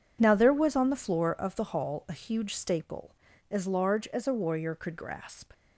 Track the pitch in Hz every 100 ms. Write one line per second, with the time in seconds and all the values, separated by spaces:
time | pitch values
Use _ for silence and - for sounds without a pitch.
0 | _ - 220 202 240 285 311 269 262 277
1 | - 165 165 - 190 - 214 160 139 147
2 | - 147 - 226 208 - - 165 - -
3 | - _ _ - _ 208 185 185 190 214
4 | - 240 247 247 165 160 160 160 180 165
5 | - - - - - - _